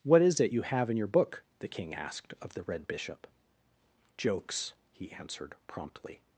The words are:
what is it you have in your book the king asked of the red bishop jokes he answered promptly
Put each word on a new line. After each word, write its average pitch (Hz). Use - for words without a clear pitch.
what 160
is 175
it 120
you 117
have 123
in 113
your 107
book -
the -
king 82
asked -
of -
the -
red 82
bishop -
jokes -
he -
answered -
promptly -